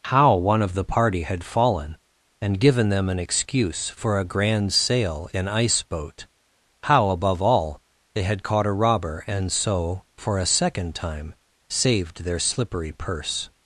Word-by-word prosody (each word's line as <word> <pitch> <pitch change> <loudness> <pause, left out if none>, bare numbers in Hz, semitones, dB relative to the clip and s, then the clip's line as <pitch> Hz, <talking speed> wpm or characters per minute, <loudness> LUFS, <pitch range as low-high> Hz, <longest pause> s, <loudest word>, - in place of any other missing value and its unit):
How 135 0 +6
one 105 +4 +2
of 100 -3 -2
the 95 0 -2
party 110 -2 +1
had 85 +2 -6
fallen 90 -10 0 0.4
and 100 -2 -2
given 120 -4 +5
them 95 -1 0
an 95 -1 -2
excuse 90 - -1
for 105 -3 -2
a 95 - -2
grand 100 +1 0
sail 105 -13 +2
in 95 0 -3
ice 110 -1 +2
boat; - - -10 0.6
how, 100 - +5
above 95 0 -1
all, 75 -2 +1 0.3
they 110 - -1
had 95 +1 -2
caught 105 -1 0
a 105 - 0
robber 100 -6 0
and 95 -3 -4
so, 90 -2 -1
for 100 -3 -3
a 90 - -2
second 95 - +1
time, 80 -2 -8 0.3
saved 95 -10 0
their 85 -1 -4
slippery 80 -2 -1
purse. - - -5
95 Hz, 165 wpm, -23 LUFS, 90-110 Hz, 0.6 s, How